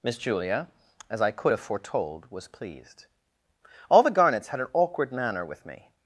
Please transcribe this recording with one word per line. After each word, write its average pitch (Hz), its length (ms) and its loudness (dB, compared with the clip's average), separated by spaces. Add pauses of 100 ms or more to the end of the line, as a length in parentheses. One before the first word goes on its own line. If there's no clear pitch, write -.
Miss 120 140 -2
Julia, 104 500 -4 (420)
as 110 120 -4
I 107 100 2
could 127 220 0
have 107 80 0
foretold, 80 720 -6
was 92 160 -12
pleased. - 600 -16 (800)
All 220 140 10
the 294 80 4
Garnets 160 380 2
had 131 120 -6
an 127 140 -4
awkward 165 360 0
manner 113 340 -4
with 73 200 -12
me. - 240 -18 (160)